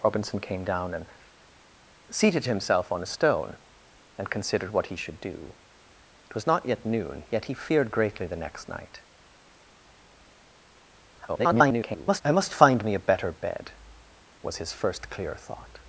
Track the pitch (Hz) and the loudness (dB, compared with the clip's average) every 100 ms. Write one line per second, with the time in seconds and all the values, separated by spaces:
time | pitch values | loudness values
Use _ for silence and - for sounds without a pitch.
0 | 107 107 107 101 - 95 92 90 90 85 | 2 2 -4 -6 -6 -6 -2 -2 -4 -6
1 | 82 - - - - - - - - - | -10 -20 -20 -20 -20 -20 -20 -20 -20 -20
2 | - - 214 170 123 101 - 92 - 90 | -10 2 4 4 0 -2 2 2 2 -4
3 | 90 - 160 92 53 - - - - - | -4 2 2 2 -2 -12 -20 -20 -20 -20
4 | - - 101 104 - 104 95 104 - 90 | -18 -10 -6 -4 -2 -2 0 -2 -2 -8
5 | - 80 95 80 - - - - - - | -10 -10 -10 -10 -14 -18 -20 -20 -20 -20
6 | - - - 113 156 160 123 117 110 113 | -20 -20 -10 -4 0 0 0 -2 0 -2
7 | 82 69 - 113 - 135 - 156 117 110 | -2 -8 -4 -4 -4 -10 2 2 4 2
8 | 107 - 90 85 78 - - - - - | 0 0 -6 -6 -8 -10 -12 -12 -12 -20
9 | - - - - - - - - - - | -20 -20 -20 -20 -20 -20 -20 -20 -20 -20
10 | - - - - - - - - - - | -20 -20 -20 -20 -20 -20 -20 -20 -20 -20
11 | - - - 80 151 220 143 117 - 107 | -20 -20 -8 0 2 6 6 4 -2 -4
12 | - 196 143 175 190 - 143 123 107 98 | -2 0 2 2 0 6 8 8 2 0
13 | - 95 92 80 92 - - - - - | 2 2 0 -4 -6 -6 -12 -18 -20 -20
14 | - - - - - - 82 - 101 - | -20 -20 -20 -10 -8 -6 -10 -2 -2 -2
15 | - - 85 - - - - - | -10 -8 -8 -8 -12 -14 -14 -20